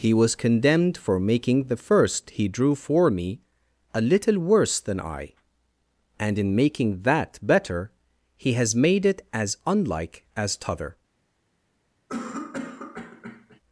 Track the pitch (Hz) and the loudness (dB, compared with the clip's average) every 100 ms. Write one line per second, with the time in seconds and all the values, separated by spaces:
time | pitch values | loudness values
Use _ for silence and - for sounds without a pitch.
0 | 113 110 113 - 120 117 139 160 175 175 | 4 4 4 2 2 4 4 4 2 0
1 | - 92 98 120 123 131 131 117 - 202 | -2 0 2 0 2 0 0 -6 2 2
2 | 107 - - - 101 92 139 143 - 156 | 4 -2 -8 -4 -4 0 0 0 0 2
3 | 175 92 90 110 _ _ _ _ _ 113 | 2 0 -4 -8 _ _ _ _ _ -2
4 | 113 190 226 202 165 214 87 - - 92 | 2 2 2 0 2 2 2 -2 -4 -6
5 | 85 71 73 _ _ _ _ _ _ _ | -6 -10 -12 _ _ _ _ _ _ _
6 | _ _ 107 104 98 101 147 - 113 95 | _ _ -4 0 0 2 0 0 -2 0
7 | 113 156 - - 107 185 - 87 98 _ | 0 0 -2 -8 0 0 0 -8 -8 _
8 | _ _ _ _ 135 123 117 113 151 196 | _ _ _ _ -2 0 0 2 2 2
9 | 196 190 _ 110 104 - - 208 147 80 | 0 -2 _ -6 -6 -6 -2 -2 -2 -4
10 | 85 - _ - 104 - - 85 76 - | -6 -12 _ -6 -4 -4 -6 -6 -8 -12
11 | _ _ _ _ _ _ _ _ _ _ | _ _ _ _ _ _ _ _ _ _
12 | _ - - 285 311 - - - - - | _ -10 -8 -10 -10 -10 -12 -14 -16 -16
13 | - - - - _ - _ | -18 -18 -20 -20 _ -20 _